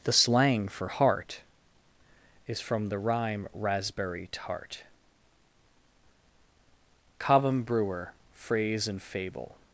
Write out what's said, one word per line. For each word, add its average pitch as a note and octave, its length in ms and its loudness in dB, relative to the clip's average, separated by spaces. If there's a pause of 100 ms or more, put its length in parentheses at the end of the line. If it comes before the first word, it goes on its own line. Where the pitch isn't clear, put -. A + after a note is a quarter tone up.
the - 80 0
slang A#2+ 560 4
for - 220 -8
heart, G#2 520 2 (1080)
is A2+ 140 -6
from G#2+ 260 -2
the G2+ 100 -2
rhyme A2 560 -2
"raspberry G2 760 -4
tart." - 520 -10 (2250)
(Cobham C3+ 460 4
Brewer," G2+ 500 -2 (200)
Phrase A2 540 0
and G2 160 -6
Fable. F#2 540 -8 (160)